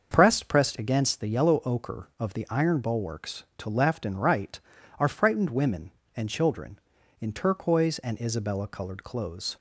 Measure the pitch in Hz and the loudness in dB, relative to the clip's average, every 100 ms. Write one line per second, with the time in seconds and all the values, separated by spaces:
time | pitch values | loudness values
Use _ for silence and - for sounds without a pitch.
0 | _ - 196 - - 143 135 - 113 135 | _ 8 8 6 2 2 2 -2 0 2
1 | 135 - 107 113 160 151 131 120 - - | 2 -2 -2 2 4 2 0 -4 -4 -10
2 | - _ 110 117 - 120 160 160 113 117 | -12 _ -6 -4 -4 0 2 0 0 -2
3 | 92 78 - - - - 113 107 147 160 | -4 -8 -12 -14 -16 -12 -4 2 2 2
4 | 107 95 135 135 98 - _ - - - | -6 0 0 0 -4 -14 _ -20 -20 -2
5 | 143 - 220 220 180 120 143 90 82 _ | -2 2 0 2 0 0 0 -2 -8 _
6 | _ - 107 - 160 107 82 98 _ _ | _ -8 -6 0 0 0 -10 -14 _ _
7 | _ _ 113 - 190 185 - 165 165 151 | _ _ -8 -2 -2 0 0 2 2 -2
8 | 123 107 117 113 104 98 101 - 95 95 | -6 -4 -4 -2 -2 -4 -4 -8 -8 -10
9 | - 120 92 87 - - | -8 -6 -6 -6 -10 -8